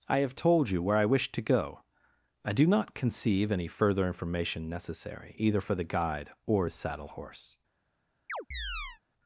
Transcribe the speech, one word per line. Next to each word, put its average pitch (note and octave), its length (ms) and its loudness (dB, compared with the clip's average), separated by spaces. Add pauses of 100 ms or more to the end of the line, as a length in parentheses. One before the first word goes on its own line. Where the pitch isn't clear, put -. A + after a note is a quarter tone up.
'I C#3 120 2
have C3+ 160 -2
told E3 340 4
you F2+ 120 2
where G2+ 160 2
I G#2+ 80 4
wish B2+ 260 2
to - 100 -4
go; F#2+ 420 0 (600)
I G#2 100 -4
do C3+ 140 6
not G#3 260 2
conceive G#2 580 0
any F2+ 160 -2
further F#2+ 400 2
information E2+ 640 -4
necessary - 680 -10
either G#2 240 2
for G2+ 140 0
the F2 80 -2
guide D#2+ 480 -2 (140)
or G2+ 200 2
his E2 100 -2
saddle D2 340 -6
horse.' - 500 -16 (1700)